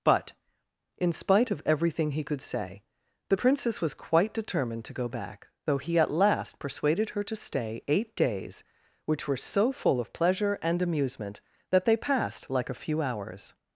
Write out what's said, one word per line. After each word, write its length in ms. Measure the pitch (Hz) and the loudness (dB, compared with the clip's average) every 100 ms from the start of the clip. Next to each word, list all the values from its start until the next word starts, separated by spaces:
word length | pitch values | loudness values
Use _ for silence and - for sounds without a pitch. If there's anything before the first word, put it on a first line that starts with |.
But, 300 | - 113 - - _ _ _ _ _ _ | 6 4 2 -20 _ _ _ _ _ _
in 140 | 175 | 0
spite 400 | 165 - 196 247 | 0 4 4 4
of 100 | 147 | 0
everything 460 | - 151 165 - 151 | 0 2 0 0 -2
he 120 | 143 | -2
could 180 | 151 143 | -4 -6
say, 420 | - 117 92 95 _ _ _ _ _ | -4 -4 -4 -10 _ _ _ _ _
the 80 | |
Princess 480 | 190 247 285 240 - | 2 2 2 -2 -2
was 120 | 160 | -4
quite 400 | - - 160 214 | -4 2 2 2
determined 520 | - 214 165 120 117 | -4 -4 -2 -2 -4
to 80 | 110 | -8
go 160 | 123 123 | -6 -4
back, 380 | 113 101 110 - _ | -4 -8 -12 -20 _
though 140 | - 139 | -2 -2
he 200 | - 165 | 2 2
at 120 | 156 | 2
last 480 | 151 202 120 104 - | 4 2 2 -4 -8
persuaded 520 | 139 - 147 170 214 | -10 -2 0 2 0
her 120 | 208 | -2
to 120 | 202 | -4
stay 480 | 220 - 139 113 113 - | -6 -4 -4 -4 -6 0
eight 280 | 160 233 | 0 0
days, 480 | - 143 98 101 - _ _ _ _ | 0 0 0 -8 -14 _ _ _ _
which 220 | - 151 - | -2 -2 0
were 100 | 131 | -4
so 340 | - 202 233 | 0 2 2
full 280 | 262 175 127 | 2 2 2
of 140 | 113 | -2
pleasure 460 | - 170 185 208 202 | 0 0 2 -2 0
and 200 | 165 175 | 0 0
amusement 600 | 180 156 135 - 101 107 _ _ _ | 0 0 -2 -2 -8 -8 _ _ _
that 140 | 185 | 2
they 120 | 233 226 | 4 0
passed 520 | 247 269 104 - - | 2 0 0 -6 -2
like 200 | 131 123 | -2 -2
a 140 | 123 | -6
few 180 | - 156 | -2 -2
hours. 520 | 139 113 101 101 - _ _ | 0 -4 -6 -10 -16 _ _